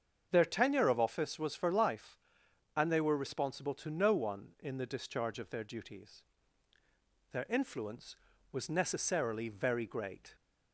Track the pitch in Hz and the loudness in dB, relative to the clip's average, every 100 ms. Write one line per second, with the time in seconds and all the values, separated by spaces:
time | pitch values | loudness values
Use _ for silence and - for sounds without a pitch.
0 | _ _ _ 175 165 - 262 285 165 117 | _ _ _ 6 6 4 2 6 4 6
1 | 117 - 151 - 156 - 175 196 208 110 | 2 2 -4 -2 -6 0 0 4 2 0
2 | - - _ _ _ _ _ - 160 160 | -12 -20 _ _ _ _ _ 0 2 4
3 | 156 147 135 - 139 - 139 - 156 156 | 2 0 -2 -2 -2 -2 -6 -4 -6 2
4 | 208 196 110 98 101 - 147 131 123 127 | 4 4 0 -4 -12 -10 -8 -4 -4 -6
5 | - 135 117 110 101 120 107 117 - 98 | -4 -2 -2 -4 -6 -8 -6 -8 -10 -16
6 | 98 - _ _ _ _ _ _ _ _ | -16 -20 _ _ _ _ _ _ _ _
7 | _ _ _ 131 135 240 262 - 104 123 | _ _ _ -6 0 -2 -2 -4 -6 -8
8 | - - _ _ _ 135 - 160 185 - | -14 -20 _ _ _ -8 -2 0 0 -2
9 | - 175 120 110 117 101 131 120 117 120 | 0 0 0 -2 -4 -2 0 0 -2 -4
10 | 98 - - - _ _ _ | -6 -8 -18 -20 _ _ _